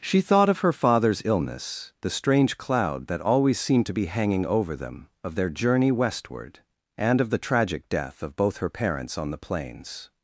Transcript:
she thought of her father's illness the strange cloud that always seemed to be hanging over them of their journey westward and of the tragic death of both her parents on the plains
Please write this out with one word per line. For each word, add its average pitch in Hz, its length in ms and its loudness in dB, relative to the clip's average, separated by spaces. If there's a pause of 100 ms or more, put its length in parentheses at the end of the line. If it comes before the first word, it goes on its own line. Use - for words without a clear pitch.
she - 160 2
thought 196 300 6
of 190 120 0
her 175 120 2
father's 117 520 4
illness 73 640 -2 (100)
the 95 80 -2
strange 135 460 2
cloud 80 520 -2
that 85 120 -4
always 127 400 2
seemed 123 280 2
to 95 60 -6
be 101 120 -2
hanging 95 400 0
over 87 280 0
them 64 360 -10 (160)
of 82 100 -6
their 92 140 0
journey 127 420 2
westward 95 680 -4 (380)
and 123 220 2
of 117 100 0
the 113 80 0
tragic 98 520 -2
death 73 340 -4
of 73 140 -10
both 101 200 0
her 90 120 -4
parents 76 480 -4
on 76 120 -4
the 73 80 -6
plains - 720 -10 (140)